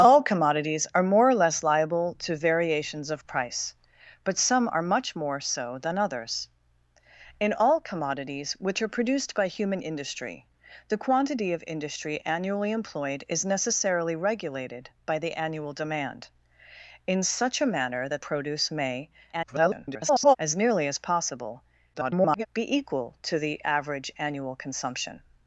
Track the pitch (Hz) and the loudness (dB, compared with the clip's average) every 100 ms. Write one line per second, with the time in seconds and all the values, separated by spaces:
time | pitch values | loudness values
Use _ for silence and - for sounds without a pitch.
0 | 240 294 277 190 151 147 151 156 - 180 | 12 10 8 4 4 4 0 -2 0 2
1 | 185 202 254 240 165 156 156 151 156 170 | 6 6 6 6 4 4 4 4 4 0
2 | 175 - - 156 165 165 170 151 151 156 | -2 -4 -6 0 2 2 2 0 -2 -8
3 | 143 151 - 143 120 - - - _ _ | -6 -8 -4 -4 -4 -6 -8 -10 _ _
4 | - - - 185 - 254 233 160 175 220 | -20 -6 -2 0 2 4 4 0 2 0
5 | - 170 147 139 - - 120 131 156 185 | 0 -4 -4 -2 -4 -4 -4 -4 -4 0
6 | 208 123 113 - - _ _ _ _ _ | -2 -2 -6 -8 -8 _ _ _ _ _
7 | _ - - - 208 - 226 320 - 175 | _ -20 -20 -2 -2 2 4 2 0 -4
8 | 139 139 135 139 143 - 190 190 220 - | -2 -2 -6 -8 -8 -4 -4 -2 -4 0
9 | 240 277 - - 190 - 196 190 156 156 | 0 0 -2 -2 -2 0 -2 -2 -4 -6
10 | 139 - 120 78 _ _ - - _ 214 | -6 -8 -10 -12 _ _ -20 -20 _ -4
11 | - 262 277 269 190 165 - 160 147 - | 2 2 2 0 -2 -2 -4 -6 -6 -8
12 | 151 151 - 165 190 202 208 226 208 156 | -6 -6 -2 -2 -2 -2 -2 -2 -4 -4
13 | 139 139 - 165 190 190 160 - 196 175 | -4 -4 -4 -4 0 0 0 0 2 2
14 | 165 165 190 220 165 135 127 123 - _ | 0 0 0 -2 -4 -6 -8 -12 -16 _
15 | - 156 165 - 160 156 147 143 156 151 | -4 -2 -2 -4 -4 -4 -8 -6 -4 -2
16 | 135 - - _ _ _ - - - - | -4 -6 -18 _ _ _ -20 -20 -20 -10
17 | - 185 185 - 254 - 277 160 127 123 | -2 0 0 0 -2 0 0 0 -2 -2
18 | 135 143 - 147 143 147 - 156 135 127 | -4 -6 -4 -4 -2 -4 -2 -2 -2 -4
19 | 151 - - 170 165 143 165 202 - 131 | -10 -20 -10 -8 -4 2 2 0 -8 -4
20 | - 285 285 262 156 165 233 202 143 135 | 0 4 6 4 2 0 2 2 0 -4
21 | - 175 - 127 117 120 _ _ _ - | -2 -2 -2 -8 -10 -12 _ _ _ -6
22 | 131 175 185 170 220 - - 285 269 139 | -2 2 2 2 -2 -4 0 -2 0 -4
23 | 120 _ - 165 151 151 151 147 143 139 | -4 _ -4 -2 -2 -4 -2 -2 -2 -8
24 | 135 - 147 143 135 131 139 131 131 127 | -8 -4 -4 -4 -8 -10 -10 -6 -6 -6
25 | - 65 _ _ | -10 -12 _ _